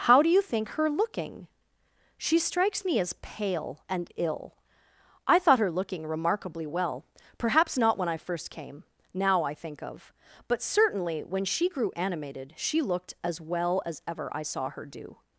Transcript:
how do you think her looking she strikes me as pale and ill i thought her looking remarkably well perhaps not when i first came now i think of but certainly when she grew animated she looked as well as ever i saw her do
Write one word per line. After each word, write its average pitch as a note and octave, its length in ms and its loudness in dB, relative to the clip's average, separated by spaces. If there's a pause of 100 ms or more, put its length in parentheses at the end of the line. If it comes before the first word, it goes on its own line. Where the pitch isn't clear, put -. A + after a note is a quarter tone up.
how C4 180 8
do D#4+ 60 2
you F#4 120 6
think A3 280 -4
her D#4 200 0
looking D4 580 -4 (680)
she - 220 0
strikes F4+ 440 0
me D#4+ 160 2
as F3+ 220 -2
pale F3+ 680 -4
and F3 260 -2
ill - 400 -4 (720)
i F4 120 6
thought C4+ 200 6
her G3+ 100 2
looking E3 380 -4
remarkably E3 580 -2
well D3+ 380 -2 (340)
perhaps B3+ 400 2
not A3+ 200 4
when F3+ 100 0
i E3 80 0
first - 340 -6
came C#3+ 360 -14 (280)
now F#3 300 2
i D3 100 -2
think D3+ 300 -10
of A#2 300 -12 (340)
but A#3 140 0
certainly F3+ 600 2
when F#3+ 200 -2
she E4+ 240 0
grew B3 300 0
animated D3 580 -4
she - 260 -2
looked F#3 320 -2 (120)
as E3+ 160 -2
well F3 440 0
as E3 220 -6
ever E3+ 260 -6
i D#3 80 -4
saw C#3+ 280 -4
her - 160 -10
do - 320 -12 (220)